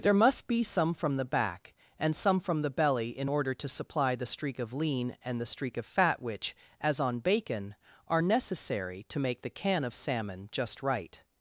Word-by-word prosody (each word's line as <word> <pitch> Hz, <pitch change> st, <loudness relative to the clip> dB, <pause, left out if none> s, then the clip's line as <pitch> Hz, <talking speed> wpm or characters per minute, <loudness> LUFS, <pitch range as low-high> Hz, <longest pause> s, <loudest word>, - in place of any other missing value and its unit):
There 205 Hz, -, +6 dB
must 230 Hz, +7 st, +6 dB
be 235 Hz, -1 st, +3 dB
some 170 Hz, -6 st, +1 dB
from 150 Hz, -4 st, 0 dB
the 130 Hz, -, 0 dB
back 105 Hz, -7 st, -1 dB, 0.2 s
and 155 Hz, 0 st, +2 dB
some 190 Hz, +3 st, +4 dB
from 175 Hz, -5 st, 0 dB
the 145 Hz, -, 0 dB
belly 130 Hz, -5 st, +2 dB
in 135 Hz, 0 st, -2 dB
order 140 Hz, -2 st, +1 dB
to 140 Hz, -, -6 dB
supply 135 Hz, -1 st, 0 dB
the 125 Hz, -, -4 dB
streak 135 Hz, +2 st, -4 dB
of 120 Hz, -1 st, -4 dB
lean 135 Hz, -4 st, -1 dB
and 125 Hz, -1 st, -3 dB
the -, -, -2 dB
streak 125 Hz, +1 st, -5 dB
of -, -, -3 dB
fat -, -, +4 dB
which, -, -, -4 dB, 0.2 s
as 150 Hz, -1 st, +1 dB
on 125 Hz, -3 st, +1 dB
bacon, 115 Hz, -, 0 dB, 0.3 s
are 165 Hz, 0 st, +3 dB
necessary 155 Hz, -, 0 dB
to 150 Hz, -, -3 dB
make 125 Hz, -3 st, -1 dB
the -, -, -5 dB
can 190 Hz, -6 st, +1 dB
of 120 Hz, -2 st, -4 dB
salmon 105 Hz, -7 st, -4 dB
just 130 Hz, 0 st, -3 dB
right. 125 Hz, -10 st, -2 dB
135 Hz, 205 wpm, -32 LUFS, 120-165 Hz, 0.3 s, There